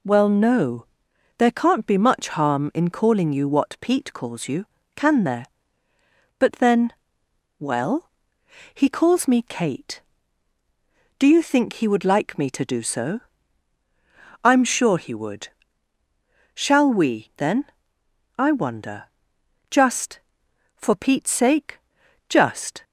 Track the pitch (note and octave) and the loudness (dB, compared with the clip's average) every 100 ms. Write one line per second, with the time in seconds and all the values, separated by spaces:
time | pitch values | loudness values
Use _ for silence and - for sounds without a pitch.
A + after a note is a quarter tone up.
0 | G3 G#3 G#3 G3+ A3+ B3 C3+ A#2+ - _ | 2 2 4 2 2 2 0 -4 -14 _
1 | _ _ _ - A#3+ - E4 F#4 - F#3+ | _ _ _ 0 0 2 0 0 0 2
2 | A#3 - - E3 D3 C#3 C#3+ E3 F3 - | 2 0 -6 -2 0 0 -2 -2 -4 0
3 | A3 G#3+ D#3+ C#3 C#3+ D3 - - - C4 | 0 2 0 -2 0 -2 -2 -10 -4 -4
4 | - - A#2+ A#2 - D3 G#3+ _ _ - | -4 -12 -12 -10 -8 -8 -10 _ _ -2
5 | D4 C#4+ E3 A#2+ B2+ _ _ _ _ _ | 2 2 0 -4 -10 _ _ _ _ _
6 | _ _ _ _ B3+ - B3 A#3 A#3 _ | _ _ _ _ -2 2 2 2 0 _
7 | _ _ _ _ _ _ C#3 A#2+ C3 D4 | _ _ _ _ _ _ -4 -2 -2 -4
8 | _ _ _ _ _ - - - C#4 - | _ _ _ _ _ -20 -20 -2 -2 2
9 | E4 F4 - A#3+ - - E3 A#2+ - - | 2 2 2 0 -2 -4 -4 -4 -12 -18
10 | _ _ _ _ _ _ _ _ _ _ | _ _ _ _ _ _ _ _ _ _
11 | _ _ C#4 E4 - C4 A3 - A3 G3+ | _ _ 4 4 4 0 -2 -4 -2 0
12 | F#3+ G3+ - - C#3 - C3 A#2+ A2+ - | 2 0 0 -6 -6 -4 -6 -4 -4 -6
13 | A#2+ A3 _ _ _ _ _ _ _ _ | -6 -6 _ _ _ _ _ _ _ _
14 | _ _ - - A3+ B3+ A#3+ - A#3+ F3 | _ _ -20 -2 2 4 2 0 0 0
15 | - A2 G#2+ G#2 - _ _ _ _ _ | -4 -10 -10 -12 -16 _ _ _ _ _
16 | _ _ _ _ _ - - C#4+ D4 G#3+ | _ _ _ _ _ -10 2 2 4 2
17 | C#3+ A2 - _ D3 A#3 - _ _ _ | 0 -2 -12 _ -2 -2 -6 _ _ _
18 | _ _ _ - C#4 - C3+ A2+ G#2+ G#2 | _ _ _ -4 -2 0 -4 -6 -12 -14
19 | - _ _ _ _ _ _ C#4+ C4 - | -18 _ _ _ _ _ _ 2 2 0
20 | - - _ _ _ _ _ _ - - | -10 -14 _ _ _ _ _ _ -2 -2
21 | - C4 - - B3 D4+ - - _ _ | 0 -2 -2 0 2 2 -4 -20 _ _
22 | _ _ _ D#4 C#3 - - - _ | _ _ _ 2 2 -2 -14 -14 _